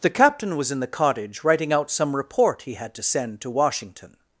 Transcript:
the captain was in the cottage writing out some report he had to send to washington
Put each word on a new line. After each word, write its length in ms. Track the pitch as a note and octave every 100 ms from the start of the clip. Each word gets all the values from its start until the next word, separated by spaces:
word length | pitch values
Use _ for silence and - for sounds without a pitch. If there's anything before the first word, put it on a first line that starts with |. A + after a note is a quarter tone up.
the 80 | -
captain 480 | - C#4+ C#4+ G#3 D#3
was 140 | C3
in 80 | C3+
the 80 | B2+
cottage 560 | - D3 B2 G#2 G#2
writing 280 | D#3 D#3+ D#3
out 200 | D3 C#3+
some 240 | - D3
report 480 | C#3 C3+ - A3+ -
he 100 | -
had 220 | G2+ A2+
to 80 | -
send 360 | - C#3+ A#2+ G#2+
to 100 | B2+
washington 640 | A#2+ D3 - G2+ - D#2 _ _ _